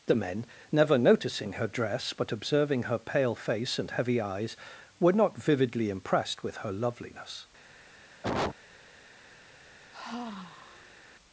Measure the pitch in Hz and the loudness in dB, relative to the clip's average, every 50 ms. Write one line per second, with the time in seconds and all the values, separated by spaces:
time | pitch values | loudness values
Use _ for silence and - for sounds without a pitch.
0 | _ - 147 113 98 90 92 107 120 - - - - - - 151 151 147 156 123 | _ 2 2 2 2 -2 -4 -6 -8 -10 -14 -20 -8 0 4 4 6 6 6 6
1 | 120 170 226 220 - 123 - - 107 101 90 - 120 104 - 123 113 104 104 127 | 8 6 6 6 4 -6 -4 -4 -6 -6 -4 -4 -4 -2 0 -2 -2 -2 -2 -4
2 | - - - - 123 - 120 104 - - 147 147 147 143 143 123 110 - 117 110 | -4 -8 -4 -4 -4 -4 -4 -6 -2 0 2 2 2 2 0 -2 0 -2 -2 -4
3 | - - - 147 135 120 110 - - - 123 104 120 - - - 107 - - - | -4 -2 0 0 2 2 -2 -2 -4 -4 -2 -2 -2 -4 -2 -4 -4 -2 -2 -2
4 | 123 120 123 117 104 101 95 98 110 113 - - - - - - - - - _ | 0 2 0 0 0 -2 -4 -4 -4 -6 -8 -12 -16 -18 -18 -20 -20 -20 -4 _
5 | 180 170 185 220 208 175 - 120 - - 151 127 135 120 117 120 113 104 98 95 | 4 4 6 6 4 2 2 0 2 2 4 4 4 2 2 0 0 0 -2 -4
6 | - - 185 151 110 - - - - 104 - - - 110 95 101 120 123 117 - | -2 0 0 0 0 -2 -8 -6 -8 -8 -8 -6 -8 -6 -4 -2 -2 -4 -4 -6
7 | 90 - - - - - - - - - - - - - - - - - - - | -16 -14 -14 -16 -14 -14 -14 -16 -16 -20 -20 -20 -20 -20 -20 -20 -20 -20 -20 -20
8 | - - - - - - - - - - - - - - - - - - - - | -20 -20 -20 -8 -4 -2 -2 0 -2 -2 -4 -8 -18 -20 -20 -20 -20 -20 -20 -20
9 | - - - - - - - - - - - - - - - - - - - - | -20 -20 -20 -20 -20 -20 -20 -20 -20 -20 -20 -20 -20 -20 -20 -20 -20 -20 -18 -16
10 | - 233 226 240 240 226 208 190 185 170 160 - - - - - - - - - | -12 -10 -10 -10 -10 -10 -10 -12 -14 -16 -18 -20 -20 -20 -20 -20 -20 -20 -20 -20
11 | - - - - - - | -20 -20 -20 -20 -20 -20